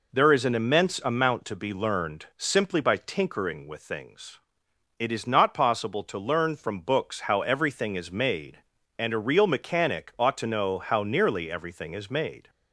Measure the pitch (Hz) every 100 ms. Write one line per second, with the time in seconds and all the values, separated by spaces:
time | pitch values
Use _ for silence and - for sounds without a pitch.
0 | _ 127 147 139 123 117 113 156 180 -
1 | 131 120 131 117 - 95 104 95 110 98
2 | 82 78 - _ - 196 202 170 123 104
3 | - - 190 - 92 76 71 76 - 78
4 | 62 50 - - _ _ _ _ _ _
5 | 113 113 123 135 214 - 127 117 107 104
6 | 95 104 104 160 160 151 - 98 80 131
7 | - - - 101 92 135 151 - 110 95
8 | 82 95 131 87 71 - _ _ _ -
9 | 113 113 107 165 208 131 - 170 160 85
10 | - - 123 - 117 110 98 92 - 110
11 | 104 143 208 98 82 85 85 - 80 92
12 | 101 135 139 64 _ _ _